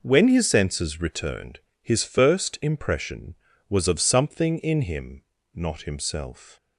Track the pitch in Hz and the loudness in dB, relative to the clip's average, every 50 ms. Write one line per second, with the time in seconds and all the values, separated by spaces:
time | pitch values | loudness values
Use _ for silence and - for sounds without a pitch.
0 | - 120 127 143 208 262 254 254 220 - - 113 95 90 - - 87 78 78 80 | 2 6 6 6 8 8 6 4 4 4 4 2 2 2 -2 -4 -4 -6 -4 -4
1 | 85 80 _ - - 76 62 50 50 60 - - _ _ _ _ _ - 117 107 | -6 -6 _ -4 -6 -6 -6 -6 -10 -14 -18 -20 _ _ _ _ _ -2 -2 -2
2 | - - - - 127 139 175 190 - - - - - 147 156 - - - 85 76 | -2 -2 2 4 4 4 4 2 -2 -8 -8 -4 -4 -4 -4 -2 -2 -4 -4 -4
3 | - - 65 53 57 - 85 _ _ _ _ _ _ _ 98 98 85 90 85 85 | -4 -10 -12 -12 -12 -16 -18 _ _ _ _ _ _ _ 0 0 2 2 0 0
4 | - - - 127 143 151 - - 165 160 165 160 - 160 156 151 127 90 80 71 | 0 2 2 2 2 0 -2 -2 -2 -2 -2 -2 -2 0 0 0 0 -2 -4 -8
5 | 65 65 67 69 _ _ _ _ _ _ _ 87 85 82 76 - - 78 73 71 | -8 -10 -16 -20 _ _ _ _ _ _ _ -6 -6 -6 -6 -6 -8 -10 -8 -6
6 | - - - 78 69 64 - - - - - _ _ _ _ | -6 -6 -6 -6 -8 -10 -14 -18 -20 -20 -20 _ _ _ _